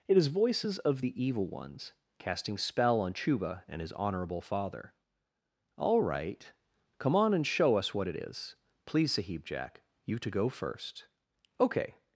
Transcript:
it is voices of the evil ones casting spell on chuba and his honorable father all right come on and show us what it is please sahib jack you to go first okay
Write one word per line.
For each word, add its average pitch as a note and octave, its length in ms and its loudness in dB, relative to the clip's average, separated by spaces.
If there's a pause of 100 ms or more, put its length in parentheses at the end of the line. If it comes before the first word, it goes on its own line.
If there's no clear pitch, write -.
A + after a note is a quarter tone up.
it G3 100 6
is E3 100 8
voices G#3 520 0
of C#3 220 2
the B2 220 -4
evil A#2 260 0
ones C#2+ 460 -12 (240)
casting G2 400 -4
spell A#2+ 420 2
on F#2 140 0
chuba F#2 540 -2
and D#2 140 -8
his D#2+ 100 -6
honorable F2+ 500 -2
father - 520 -6 (840)
all G#3+ 260 2
right D#2 520 -2 (460)
come C#3+ 180 2
on G#3 180 4
and D#3 120 2
show C#3 300 4
us - 160 0
what F#2+ 160 -2
it D#2+ 80 -6
is - 380 -10 (300)
please D#3 280 0
sahib E2 320 -4
jack C2+ 380 -8 (220)
you A2 140 -2
to A2 120 -6
go G#2 180 0
first - 600 -8 (500)
okay - 380 2 (180)